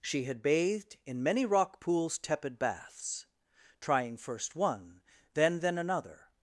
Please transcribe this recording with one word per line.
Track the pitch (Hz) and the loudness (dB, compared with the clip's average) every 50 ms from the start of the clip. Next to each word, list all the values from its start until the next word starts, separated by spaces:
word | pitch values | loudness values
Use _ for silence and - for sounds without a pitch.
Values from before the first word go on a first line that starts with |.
| - | -4
She | - - 143 127 | -2 -2 -2 -2
had | 135 127 113 | -4 -6 0
bathed | 110 143 151 165 170 190 214 214 196 _ - _ _ | 2 4 4 6 4 2 0 -2 -6 _ -20 _ _
in | - 127 123 | -8 -6 0
many | 127 151 202 254 269 | 2 2 2 2 2
rock | 214 202 196 185 185 - _ | 4 4 4 4 2 -2 _
pools' | - 170 175 170 165 165 - | -2 0 2 2 2 0 -2
tepid | - - - 156 - - 139 123 | -6 -2 -2 -2 -2 -2 -8 -4
baths, | - 131 120 92 82 - - - - - - - - - _ _ _ _ _ _ _ - - _ _ | 0 0 0 0 -2 -10 -18 -16 -12 -8 -8 -8 -8 -12 _ _ _ _ _ _ _ -20 -20 _ _
trying | - - 143 131 123 117 117 | 0 2 2 2 2 -2 -8
first | 113 - - 120 113 - - - | -10 -8 -10 -8 -6 -8 -8 -2
one, | 156 202 180 123 98 90 87 87 - _ _ - _ _ _ _ | 0 0 0 0 -2 -8 -16 -20 -20 _ _ -20 _ _ _ _
then | 151 156 165 175 170 | 2 4 4 4 2
then | 165 180 175 | 0 0 0
another. | 175 170 180 185 165 - 92 76 - - _ _ _ | 0 -2 -2 -2 -2 -4 -6 -18 -20 -20 _ _ _